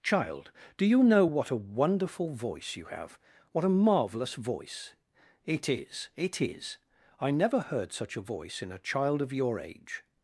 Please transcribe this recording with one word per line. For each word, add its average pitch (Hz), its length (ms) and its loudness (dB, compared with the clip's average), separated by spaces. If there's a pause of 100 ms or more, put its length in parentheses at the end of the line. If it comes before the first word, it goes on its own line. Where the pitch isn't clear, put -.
"Child, 87 480 -2 (260)
do 196 80 2
you 247 180 6
know 214 220 8
what 147 260 2
a 131 60 2
wonderful 160 760 0
voice 110 460 -6
you - 100 -12
have - 340 -12 (320)
what 160 120 0
a 190 60 4
marvellous 151 640 2
voice? - 580 -8 (520)
It 160 220 -4
is - 480 -6
it 180 240 -4
is - 380 -4 (420)
I 139 120 0
never 214 280 2
heard 117 320 -4
such - 240 -8
a 110 60 -6
voice 87 400 -10
in 92 100 -8
a 95 60 -10
child 143 440 -2
of 135 120 -4
your 123 260 0
age. - 440 -14 (200)